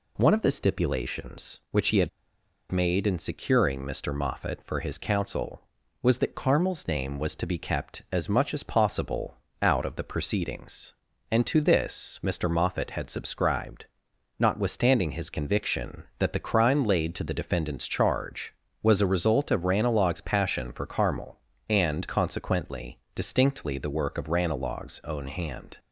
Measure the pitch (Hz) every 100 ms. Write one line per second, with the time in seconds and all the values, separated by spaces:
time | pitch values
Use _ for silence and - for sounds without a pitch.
0 | _ - 123 220 - - 98 - 80 67
1 | 60 - - - - - _ 104 - 104
2 | 85 _ _ _ _ _ - 92 90 92
3 | 104 90 - - - 131 82 67 67 67
4 | - 71 69 - 71 78 - 76 76 -
5 | - 101 101 69 - - _ _ _ _
6 | 123 123 - - - 147 180 175 - 73
7 | 67 69 76 - 87 85 - 73 - -
8 | - 92 80 107 143 147 - 117 107 -
9 | - 58 52 - _ _ 101 69 71 -
10 | - 80 - 101 85 53 - - - _
11 | _ _ _ 113 117 156 151 98 57 -
12 | - - 95 - 85 82 90 78 71 -
13 | 71 - - - 87 69 55 57 - _
14 | _ _ _ _ 117 107 98 - 123 123
15 | 82 73 82 - 71 104 - - 57 -
16 | - _ - 82 - 113 117 147 113 90
17 | 80 - 76 71 - 90 76 69 - -
18 | 104 58 - - - _ _ _ 110 101
19 | 98 92 110 117 - 104 90 98 120 113
20 | 92 82 - 104 95 - 64 - - -
21 | 101 80 - - _ _ - 107 85 76
22 | - - 87 - - 92 80 65 62 -
23 | _ - 113 - 135 - - 67 73 76
24 | 71 - 71 87 87 69 64 52 - -
25 | - 76 69 85 80 58 50 - _